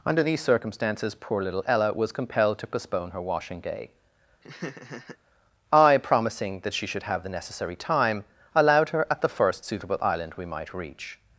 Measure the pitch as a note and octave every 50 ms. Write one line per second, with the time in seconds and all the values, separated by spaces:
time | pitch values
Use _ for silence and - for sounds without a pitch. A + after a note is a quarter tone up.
0 | _ - D#3+ E3 D3+ D#3 D#3+ C#3+ - - B2 A2+ - A2 G2+ - A#2 G#2+ G#2 -
1 | - G#2+ - - - - A2+ G2+ F#2+ F#2 F2 F#2+ - - B2 A2 G#2+ G#2+ - G2+
2 | A2+ G#2+ - - B2+ - - B2 G#2+ G#2 G#2+ - - - - A#2+ - - - F#2
3 | F2 F2 E2+ F#2 F2+ F#2 F2 E2 - - F#2 E2+ E2+ E2+ D#2+ - - - _ _
4 | _ _ _ _ _ _ _ _ _ - D3+ - F3 C#3 C3 - - C3+ C#3 A#2+
5 | - - - _ _ _ _ _ _ _ _ _ _ _ D3+ D3+ D#3 D3 C#3+ C3
6 | - - C#3 A#2+ A2 A2 - - A2+ G2 F#2+ F#2 - G#2 - - A2 G2 - G2+
7 | - G#2 G2 F2 F2 F#2+ F#2 E2+ - - - - G#2 E2+ F2 - - - D#3+ C#3+
8 | B2 A2+ G#2+ G#2 G2 _ _ _ _ _ _ D#3+ D3+ D3+ D3 D3+ D#3 - - D#3+
9 | D#3+ - D3 - - C3+ - - A2+ F#2+ F2+ - - - A2+ F#2+ - F2+ G2 -
10 | - G2+ F2 E2+ E2+ D#2+ E2 - F2+ F2 E2 D#2 D#2+ - - F#2 E2+ D2 - -
11 | - - - _ _ _ _